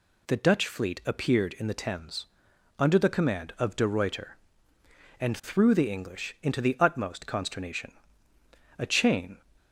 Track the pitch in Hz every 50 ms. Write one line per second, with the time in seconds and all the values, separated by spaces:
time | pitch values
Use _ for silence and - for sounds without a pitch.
0 | _ _ _ _ _ - 135 117 - 160 202 202 - - - - 120 92 90 -
1 | - - 110 - - - 127 110 98 90 - - 110 107 101 - - 117 95 85
2 | 80 78 - - - _ _ _ _ _ _ _ _ _ _ - 139 151 170 190
3 | 202 185 - - 170 131 101 85 82 - - - 123 107 - - 117 104 104 107
4 | 104 95 - - - - - _ _ _ _ _ _ _ _ _ _ _ - _
5 | - - - _ 127 123 113 - - - - 190 214 240 226 180 143 110 98 95
6 | 92 90 90 - - - - _ - 147 - 135 120 127 127 - 170 165 - 131
7 | 104 90 87 - - - - 104 92 - - 98 92 85 85 - - - _ -
8 | _ _ _ _ _ _ _ _ _ _ - _ _ _ - - 135 - - -
9 | - 240 160 92 87 92 98 - _ _ _ _ _ _